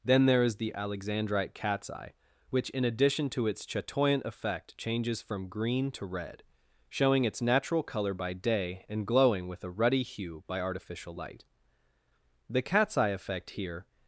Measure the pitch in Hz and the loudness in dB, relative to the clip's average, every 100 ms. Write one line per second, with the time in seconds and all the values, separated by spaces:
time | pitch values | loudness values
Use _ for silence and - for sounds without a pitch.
0 | 117 131 131 127 123 107 113 - 101 104 | 4 6 6 6 4 0 -4 -4 -4 -4
1 | 98 107 107 101 90 - 107 101 - - | -2 -2 0 0 -2 -4 -2 -2 -4 -10
2 | - _ _ _ _ 131 - 131 123 113 | -12 _ _ _ _ -2 -2 -2 -2 2
3 | 139 - 143 - 110 101 - 107 - - | 2 2 -2 0 -2 -2 -6 -6 -4 0
4 | 143 143 - - 110 85 - - 113 117 | 2 2 -2 -6 -4 -4 -8 -10 -4 -2
5 | 117 113 - 101 92 98 113 127 135 - | -2 -4 -4 -6 -6 -4 -2 0 -2 -6
6 | 95 90 85 - _ _ _ _ _ - | -6 -6 -8 -14 _ _ _ _ _ 2
7 | 135 135 120 - 120 131 - 165 151 110 | 4 4 2 0 4 2 4 -2 0 -2
8 | 101 92 90 92 117 110 90 90 - 107 | -2 -2 -4 -2 0 0 -2 -6 -6 -4
9 | 101 120 135 98 90 90 92 92 117 131 | 2 6 6 4 -2 -6 -8 0 2 2
10 | 123 - 90 80 - 92 92 90 - 87 | 0 -6 -8 -8 -6 -4 -2 -4 -8 -10
11 | - 85 80 - _ _ _ _ _ _ | -10 -10 -10 -12 _ _ _ _ _ _
12 | _ _ _ _ - 123 - 196 220 - | _ _ _ _ -2 -2 2 2 2 2
13 | 107 98 - 92 - - 92 85 - _ | 2 0 -6 -8 -8 -8 -6 -8 -14 _